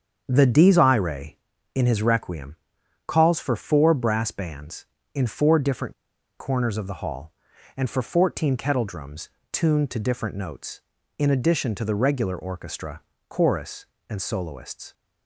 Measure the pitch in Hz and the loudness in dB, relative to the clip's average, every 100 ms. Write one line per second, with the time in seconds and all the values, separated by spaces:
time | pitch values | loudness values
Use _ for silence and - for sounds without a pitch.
0 | _ _ - 127 135 120 185 175 131 123 | _ _ 0 4 6 8 8 8 4 4
1 | 87 71 76 _ _ _ _ 131 123 107 | 0 -4 -10 _ _ _ _ 0 2 2
2 | 110 113 - 82 69 73 _ _ _ _ | 2 2 0 -8 -10 -16 _ _ _ _
3 | - 160 160 170 - 120 - 147 160 147 | -2 2 4 2 -2 -4 2 4 4 2
4 | 117 110 113 - 87 71 73 - _ _ | 0 0 -2 -6 -8 -8 -12 -16 _ _
5 | _ 139 123 - 151 160 139 127 120 - | _ -4 -4 2 2 4 2 -4 -8 -10
6 | _ _ _ _ - 131 120 104 95 92 | _ _ _ _ -4 -2 -2 -4 -6 -6
7 | 90 67 76 _ _ _ - - 135 131 | -6 -8 -12 _ _ _ -16 -6 -2 -2
8 | - 170 180 - 151 127 143 131 107 85 | -2 2 2 0 -2 0 0 -2 -2 -6
9 | 71 76 - _ _ - 160 151 143 117 | -10 -12 -16 _ _ -2 0 2 0 -2
10 | 107 123 107 101 92 71 - - _ _ | -4 -2 -4 -6 -8 -10 -14 -16 _ _
11 | _ - 143 135 135 165 123 101 107 104 | _ -2 0 2 2 0 -2 -2 -2 0
12 | 131 139 98 90 92 90 82 - 78 73 | 0 0 -2 -4 -6 -8 -10 -10 -10 -12
13 | _ _ _ - 160 85 71 - - _ | _ _ _ 0 2 2 -6 -16 -20 _
14 | _ 104 - 101 87 67 - - - _ | _ -8 -4 -4 -6 -10 -14 -16 -18 _
15 | _ _ | _ _